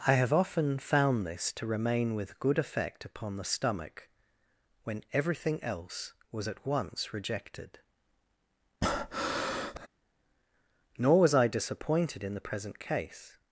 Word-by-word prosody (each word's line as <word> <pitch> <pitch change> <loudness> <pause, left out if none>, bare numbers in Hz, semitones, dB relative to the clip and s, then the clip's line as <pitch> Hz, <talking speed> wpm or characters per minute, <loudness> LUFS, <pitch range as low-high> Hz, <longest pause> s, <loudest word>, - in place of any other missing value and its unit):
I 135 - +8
have 130 +2 +4
often 160 -6 +3
found 135 -8 +3
this 85 +2 -2
to 115 - -6
remain 115 +1 +1
with 100 -2 -6
good 140 +3 +2
effect 160 -5 -2
upon 105 -2 -8
the 100 - -7
stomach - - -2 0.7
when 110 -1 -6
everything 155 +1 0
else 90 -7 -6 0.2
was 110 -1 -4
at 110 - -7
once 140 -4 -2
rejected, 105 -3 -7 3.2
nor 140 +9 +7
was 165 -5 +8
I 125 -3 +8
disappointed 140 - -1
in 100 0 -4
the 100 - -8
present 105 -1 -6
case. - - -5
120 Hz, 125 wpm, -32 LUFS, 105-145 Hz, 3.2 s, I